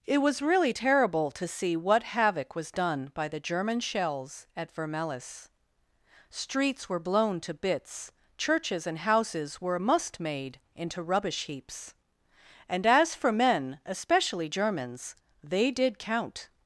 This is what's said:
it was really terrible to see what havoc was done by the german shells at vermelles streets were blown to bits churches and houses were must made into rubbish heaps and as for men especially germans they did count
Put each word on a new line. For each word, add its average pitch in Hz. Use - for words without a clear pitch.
it 285
was 277
really 311
terrible 214
to 180
see 175
what 202
havoc 208
was 160
done 147
by 156
the 151
german 214
shells 147
at 165
vermelles 156
streets -
were 180
blown 185
to 165
bits -
churches 302
and 160
houses 175
were 180
must 262
made 139
into 170
rubbish 185
heaps -
and 185
as 294
for 240
men 175
especially 185
germans 151
they 190
did 254
count -